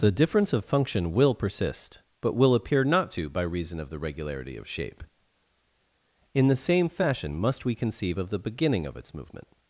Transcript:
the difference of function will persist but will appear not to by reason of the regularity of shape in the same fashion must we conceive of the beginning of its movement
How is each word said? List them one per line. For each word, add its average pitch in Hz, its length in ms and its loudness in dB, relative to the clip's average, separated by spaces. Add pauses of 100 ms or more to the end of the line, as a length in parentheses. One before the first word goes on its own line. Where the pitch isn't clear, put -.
the 107 100 6
difference 160 400 2
of 110 140 0
function 107 460 0
will 127 240 4
persist - 640 -6 (200)
but 117 120 0
will 127 220 6
appear 135 280 2
not 165 300 0
to 80 180 -4
by 82 120 -4
reason 85 400 -4
of 69 80 -8
the 76 100 -8
regularity 71 560 -6
of 53 100 -12
shape - 380 -8 (1300)
in 131 100 6
the 135 100 6
same 175 320 2
fashion 131 480 -2
must 113 300 -2
we 120 80 0
conceive 101 460 -2
of 92 100 -4
the 104 100 -4
beginning 120 480 -2
of 60 120 -10
its - 160 -16
movement - 340 -14 (220)